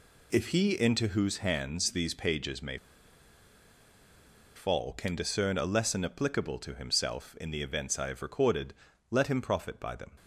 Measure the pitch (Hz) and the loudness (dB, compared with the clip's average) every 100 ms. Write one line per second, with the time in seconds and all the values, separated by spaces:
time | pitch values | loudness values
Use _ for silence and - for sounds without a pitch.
0 | - - - 113 - 170 202 - 117 113 | -20 -20 0 0 4 4 4 4 4 4
1 | 110 101 101 - 98 78 67 82 - 90 | 2 4 2 2 0 0 0 -2 -2 0
2 | 82 - 90 78 69 67 69 65 - - | -2 0 0 0 -2 -6 -6 -8 -12 -20
3 | - - - - - - - - - - | -20 -20 -20 -20 -20 -20 -20 -20 -20 -20
4 | - - - - - - - 80 64 - | -20 -20 -20 -20 -20 -6 0 0 0 -4
5 | 95 85 87 - 98 92 85 107 110 98 | -4 -2 -2 0 2 2 2 2 2 -2
6 | 87 - 139 117 76 64 - 65 64 - | -2 -2 -2 0 -2 -6 -8 -10 -2 0
7 | 64 60 - - 82 76 69 78 65 - | 0 -4 -10 -8 -6 -4 -2 -4 -2 -2
8 | 67 65 73 - 131 78 67 - - _ | -2 -4 -8 2 4 4 -4 -12 -20 _
9 | _ 120 139 131 113 95 - - 58 60 | _ 0 2 0 2 0 0 -8 -8 -8
10 | - - | -12 -16